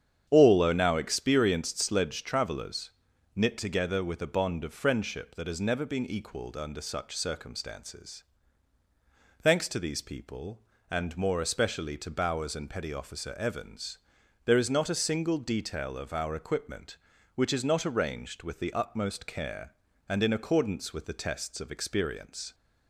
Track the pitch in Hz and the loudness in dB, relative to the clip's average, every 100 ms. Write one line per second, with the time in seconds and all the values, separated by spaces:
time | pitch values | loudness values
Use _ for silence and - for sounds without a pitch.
0 | _ _ _ 151 135 92 85 85 90 80 | _ _ _ 10 12 10 6 6 4 2
1 | 73 - - 135 107 85 - - - 101 | 0 -2 4 6 6 2 -2 -4 0 2
2 | 82 - - 131 107 69 50 - - _ | 2 -2 -4 -2 0 -4 -6 -10 -10 _
3 | _ _ _ - 107 220 104 92 90 95 | _ _ _ 0 0 0 -2 0 2 0
4 | 90 82 82 95 92 87 78 - 139 123 | -2 -4 -2 0 0 0 -6 -2 0 0
5 | 101 - - - 85 82 101 127 147 135 | -2 -8 -10 -8 -6 -2 0 0 -2 -4
6 | 123 104 - 67 62 73 76 73 - 73 | -4 -6 -8 -10 -8 -8 -8 -8 -8 -8
7 | - - 87 78 - 60 60 50 - - | -8 -6 -4 -4 -8 -10 -10 -12 -16 -16
8 | - - _ _ _ _ _ _ _ _ | -18 -18 _ _ _ _ _ _ _ _
9 | _ _ _ _ 156 170 - 113 82 71 | _ _ _ _ 4 4 0 -4 -4 -6
10 | - 65 - 65 85 117 _ _ _ 90 | -8 -12 -10 -10 -10 -12 _ _ _ -4
11 | 87 82 95 87 82 - 110 - 78 73 | -2 0 0 2 -2 0 0 0 -8 -8
12 | - 76 87 82 76 78 73 95 82 69 | -8 -2 -2 -2 -4 -8 -8 -8 -8 -8
13 | - 71 69 - 113 73 50 53 - - | -10 -12 -10 -4 -4 -6 -14 -12 -12 -14
14 | _ _ _ _ - 123 117 139 151 165 | _ _ _ _ 4 4 6 0 0 -2
15 | - 160 165 160 123 113 - 82 67 64 | 0 0 0 -2 0 -2 -2 -4 -4 -6
16 | 71 82 78 78 - 151 - 55 - - | -6 -4 -2 -4 -2 -2 -2 -14 -14 -20
17 | _ _ _ - 127 135 131 160 170 113 | _ _ _ 0 0 2 2 2 2 0
18 | 78 60 62 - 85 - 87 110 113 110 | 0 -4 -12 -10 -10 -4 -2 -2 -2 -2
19 | 101 - - - 69 50 55 _ _ _ | -2 -4 -10 -6 -6 -8 -12 _ _ _
20 | - 98 110 110 - 165 117 87 - 80 | -4 2 2 2 2 2 2 -4 -6 -8
21 | - - 87 73 - - 76 78 - 104 | -8 -6 -6 -6 -8 -10 -10 -8 -4 -2
22 | 80 52 50 - - _ _ _ | -2 -4 -12 -12 -14 _ _ _